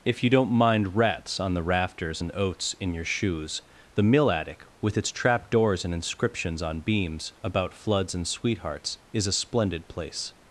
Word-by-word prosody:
If 120 0 0
you 125 - +5
don't 130 -1 +6
mind 110 -5 +4
rats 115 -3 +2
on 95 -1 -1
the 90 - -1
rafters 90 -2 -1
and 85 -1 -4
oats 95 -3 -1
in 90 -3 -4
your 85 0 -6
shoes, 85 -3 -2 0.3
the 105 - +3
mill 140 +8 +6
attic, - - -4 0.2
with 105 0 -1
its 110 - +1
trap 120 -1 +1
doors 110 -6 +4
and 90 -2 -4
inscriptions 85 0 -2
on 80 0 -4
beams 85 -3 -2
about - - -1
floods 100 -5 -1
and 85 -1 -4
sweethearts, 115 +3 -3
is 110 -3 0
a 100 - -1
splendid 95 -5 0
place. - - -7
95 Hz, 185 wpm, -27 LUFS, 85-110 Hz, 0.3 s, don't